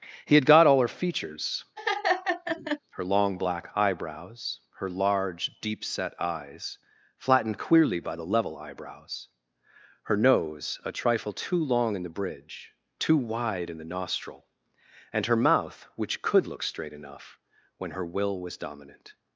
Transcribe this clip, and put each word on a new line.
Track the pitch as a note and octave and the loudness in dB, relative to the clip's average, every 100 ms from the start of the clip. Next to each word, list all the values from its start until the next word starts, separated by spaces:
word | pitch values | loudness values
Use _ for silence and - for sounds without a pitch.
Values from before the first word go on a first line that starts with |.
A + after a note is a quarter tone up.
| - - | -20 -20
He | - | 4
had | D3 | 6
got | C3+ D#3 D#3+ | 8 8 10
all | C3+ | 6
her | A#2+ | 4
features, | - F3+ - D#2+ D#2 - - - - G#4+ G4+ G4 F#4 F#4+ E4+ - E4 D4+ D4+ _ | 0 -4 -2 -8 -8 -8 -8 -12 -8 -4 -2 0 0 -2 -4 -6 -8 -4 -6 _
her | - | -8
long | F#2 G2+ G2+ F#2 | 0 2 2 0
black | F#2 F2 - G#2 | -2 -2 -4 2
eyebrows, | G#2 F2 E2 D2+ F2+ A#2+ - - _ - | 2 2 -6 -8 -14 -10 -10 -10 _ -8
her | G2 | -6
large, | F2+ G2 G2 F#2+ E2+ - _ | 0 0 2 -2 -4 -8 _
deep | G#2+ G#2+ | -8 -6
set | - - F#2 - | -6 -6 -6 -4
eyes, | E2+ D#2+ C#2+ D#2+ - - _ _ _ _ | -4 -4 -8 -12 -12 -12 _ _ _ _
flattened | - C3 A2+ G#2 | 2 4 2 -4
queerly | - E3 D3 F2+ | 4 6 6 2
by | E2 E2 | -4 -6
the | E2 | 0
level | A2 F2+ D2+ | 0 0 -8
eyebrows, | D2+ C#2+ D2 D2 D2+ - - _ _ _ _ - - _ | -12 -12 -14 -14 -14 -14 -14 _ _ _ _ -20 -20 _
her | - G#2 | -2 4
nose, | B2+ A2+ D#2+ D2+ - - | 6 4 2 -8 -10 -8
a | - | -8
trifle | - B2 A#2 G#2+ | -2 0 0 -2
too | - - F3 | -8 -2 -2
long | D3 A#2+ A#2 G2+ | 2 2 2 -2
in | |
the | F2 | -4
bridge, | F2 F#2+ D2 C#2+ - - _ _ _ | -4 -6 -6 -14 -18 -18 _ _ _
too | - D#3 | 2 2
wide | A#2 A2+ A#2 F#2+ E2+ | 2 -2 -2 -2 -4
in | E2 | -6
the | D#2+ | -6
nostril, | F2+ F#2 - - C#2+ _ _ _ _ _ - - | -4 -4 -6 -8 -16 _ _ _ _ _ -20 -6
and | A2 G#2 | -4 2
her | A#2 | 4
mouth | C3+ D#3 E2 - - - | 4 4 0 -12 -16 -6
which | G#2+ - | -6 -2
could | - G3 G#2 | 2 2 0
look | C#2+ | -8
straight | - - D#2 | -8 -6 -10
enough | D2 D2 C2+ - - _ _ _ _ | -10 -14 -16 -18 -20 _ _ _ _
when | F2+ | -8
her | E2 F2 | -6 -4
will | F#2 G2+ F#2+ | -2 -2 -2
was | F2+ - | -6 -8
dominant. | D#2+ D2 C#2+ - - - _ | -10 -10 -18 -20 -20 -20 _